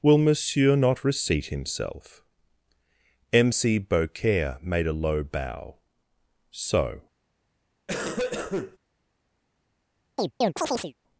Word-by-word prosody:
"Will 150 0 +8
monsieur 150 -2 +4
not 130 -2 +3
reseat 135 - +1
himself?" 70 -3 -7 1.1
M. 120 +1 +7
c 115 -1 +2
Beaucaire 80 - 0
made 85 -1 -1
a 80 - -1
low 80 -1 -1
bow. 70 -3 -8 0.7
"So. - - -1
95 Hz, 70 wpm, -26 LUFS, -, 1.1 s, Will